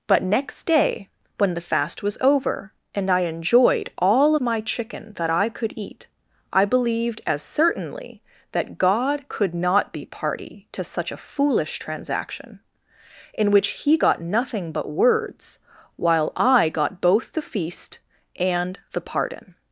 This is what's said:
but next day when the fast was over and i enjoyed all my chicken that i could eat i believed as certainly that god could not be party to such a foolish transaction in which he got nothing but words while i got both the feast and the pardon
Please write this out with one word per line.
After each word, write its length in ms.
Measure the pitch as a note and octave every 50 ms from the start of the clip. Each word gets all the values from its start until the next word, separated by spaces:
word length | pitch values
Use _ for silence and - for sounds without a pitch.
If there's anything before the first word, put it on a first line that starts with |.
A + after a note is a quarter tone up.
| _
but 160 | - G3 - -
next 400 | F#3 G3 C4 C#4+ - - - -
day 460 | - E4 D4 F#3+ - - - G3 _ _ _ _ _ _
when 160 | - G3+ F#3 F3
the 140 | E3+ -
fast 360 | - D#3+ D3+ C#3+ E3+ - - -
was 140 | G3+ G#3 -
over 520 | - C4+ D4 C#4 - - - - G3 G3+ _ _ _ _ -
and 160 | G3+ F#3+ F#3
i 120 | F#3 F#3
enjoyed 720 | F3+ E3+ D#3+ E3 E3 - A#3 B3 C4 F#3+ D3 G2 - - _
all 380 | - - F#3+ A3 C4 C#4+ D#4 D#4 D4
my 220 | B3+ A#3+ A3+ A3
chicken 520 | A3 - - - A3 A3 - C3+ - - -
that 140 | - E3 D#3+
i 200 | E3 E3+ G3+ A3+
could 240 | A3+ - A#3+ A3 -
eat 320 | - G#3 - - _ - _ _ _ _ _ _ _ _ _ -
i 120 | F#3+ G#3
believed 560 | G3+ B3 B3+ B3 A#3+ A#3 A3+ A#3 A#3+ A3+ - -
as 160 | - D3+ D3+
certainly 800 | - - - - D#4+ E4+ - - F3 D3 - - - - - - _ _ _ _ _ _
that 260 | - F3 - - E3+
god 500 | - - F3+ G3+ A#3 B3+ C#4 D4 C#4+ -
could 260 | _ - - G#3 F3 E3
not 380 | E3+ F3 F3+ F#3 G3+ - -
be 140 | - D3+ C#3+
party 600 | _ - - - D3+ - - - - - G3+ - _
to 120 | - - F3+
such 280 | - - - E3 -
a 60 | -
foolish 640 | - - - - - C#4+ D4 C4 F#3+ D3+ - -
transaction 840 | - - - D#3 - - - C3 E2+ - - - - - - - - _ _ _ _ _ _ _ _ _ - - - - _ -
in 180 | - G#3+ G#3
which 320 | G3+ G3+ G3+ - - - -
he 140 | C#4+ D#4
got 240 | D#4+ G#3 F3 - -
nothing 500 | E3+ E3+ F#3 A3+ C4 - - G3+ F3 D#3+
but 200 | D3 D#3 - -
words 680 | D3+ D#3+ A3 B3+ G3+ C#3+ - - - - - - - - _ _ - - - _ _
while 380 | - E3 E3+ E3 D#3+ D#3 - -
i 340 | - G3 B3 C4+ A3 E3+ D#3+
got 320 | - D#3+ D3 - - -
both 320 | - F3+ F#3 A#3 - - -
the 80 | D#4
feast 580 | D4+ - - G#3 D#3+ E3 - - - - - - _ _ _ _ _ _ _
and 440 | - F3+ F#3 F3 F3 F3+ F3+ F#3 - _ _
the 100 | - F3
pardon 540 | - - - D#3 C3 - - - - - E3+ _ _ _